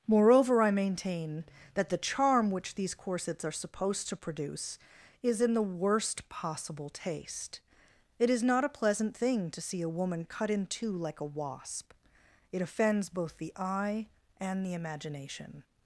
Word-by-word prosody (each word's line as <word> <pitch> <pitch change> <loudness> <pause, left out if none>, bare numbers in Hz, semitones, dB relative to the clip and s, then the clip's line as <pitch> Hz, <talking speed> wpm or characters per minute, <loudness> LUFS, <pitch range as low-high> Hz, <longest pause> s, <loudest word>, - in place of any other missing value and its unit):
Moreover, 235 +3 +9
I 215 -1 +7
maintain 180 -5 -1 0.3
that 195 0 +1
the 175 - +1
charm 245 +3 +4
which 185 -1 -4
these 190 -3 -2
corsets 170 -4 -4
are 155 - -2
supposed 190 +4 -3
to 200 - -3
produce 155 -6 -6 0.5
is 240 -2 +2
in 240 -1 +5
the 225 - +4
worst 200 +2 +1
possible 155 -2 -6
taste; 165 0 -7 0.6
it 240 +1 +5
is 250 -2 +3
not 250 +1 +5
a 290 - +2
pleasant 215 -5 +1
thing 235 -8 +1
to 165 - -9
see 180 +2 -4
a 165 - -2
woman 170 0 -2
cut 215 +5 -3
in 205 -3 0
two 225 +4 -3
like 165 -5 -5
a 150 - -4
wasp 145 -2 -7 0.6
it 185 - -3
offends 205 +1 +2
both 175 -4 -5
the 160 0 -8
eye 200 +3 -2 0.3
and 190 0 -3
the 180 - -4
imagination. 155 -4 -8
190 Hz, 165 wpm, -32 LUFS, 165-215 Hz, 0.6 s, Moreover